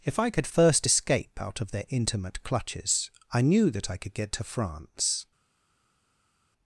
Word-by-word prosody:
If - - -4
I 230 +2 +1
could 160 -8 -2
first 165 -4 +5
escape - - +2
out - - -8
of 95 - -7
their 100 0 -6
intimate 110 -7 -3
clutches - - -1 0.2
I 120 - +1
knew 185 - +5
that 100 - -6
I 90 - -6
could 100 +1 -12
get 105 -1 -7
to 115 - -3
France. 90 -8 -2
115 Hz, 160 wpm, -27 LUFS, 100-160 Hz, 0.2 s, first